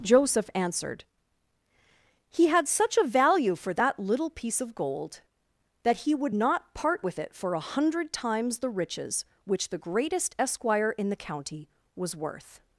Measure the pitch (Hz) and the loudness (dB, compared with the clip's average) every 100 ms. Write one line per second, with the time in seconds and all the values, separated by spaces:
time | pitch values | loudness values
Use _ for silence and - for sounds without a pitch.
0 | 208 254 277 220 - 190 180 - 143 123 | 6 6 6 0 -2 -4 -2 -4 -6 -10
1 | - _ _ _ _ _ _ _ _ _ | -16 _ _ _ _ _ _ _ _ _
2 | _ _ _ - 330 339 285 - 440 - | _ _ _ 4 6 6 2 2 4 4
3 | 311 254 277 370 220 170 196 180 247 - | 4 6 6 6 2 0 -2 0 0 0
4 | 196 254 320 - 233 - 240 - 143 143 | -2 0 -2 -6 -4 -4 -4 -4 -4 -4
5 | 156 - _ _ _ _ _ _ 233 233 | -8 -14 _ _ _ _ _ _ 0 0
6 | 294 302 277 208 240 339 _ - 302 349 | 0 0 0 0 2 0 _ -4 -2 0
7 | - - 156 - 185 165 - - 311 330 | -2 -6 -10 -6 -4 -4 -2 0 0 0
8 | 311 - 233 220 240 233 262 196 165 - | -4 -6 -2 -2 -2 -2 -4 -4 -4 -6
9 | 139 - - _ - 190 - 180 175 196 | -6 -8 -8 _ -4 -2 -2 -8 -2 -2
10 | 302 370 - - 262 - 233 214 214 - | 0 -2 -4 -2 -4 -2 0 2 0 -2
11 | 202 202 - 147 139 156 151 _ _ - | -4 -4 -6 -8 -8 -12 -14 _ _ -8
12 | 180 160 151 147 - - _ | -6 -4 -8 -8 -18 -20 _